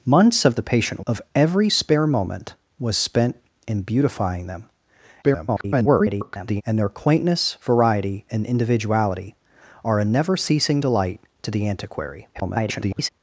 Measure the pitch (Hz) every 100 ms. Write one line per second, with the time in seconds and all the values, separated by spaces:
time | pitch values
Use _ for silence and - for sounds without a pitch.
0 | - 147 226 226 139 117 - 120 - -
1 | 98 110 - 139 156 185 214 - - 151
2 | 156 131 92 95 - - _ _ 120 101
3 | - 120 120 - _ _ - 104 95 117
4 | 143 - 95 90 90 87 110 _ _ _
5 | - - 143 135 92 107 101 127 113 123
6 | 107 101 - 101 110 104 117 110 101 -
7 | 151 160 175 170 - - - 120 117 107
8 | 98 98 _ 113 104 123 117 120 107 110
9 | 104 92 95 _ _ _ - - 113 107
10 | 104 123 160 185 - 151 - 143 139 113
11 | 92 - _ _ - 107 104 98 - -
12 | 73 69 - - 92 101 110 - 104 -
13 | - _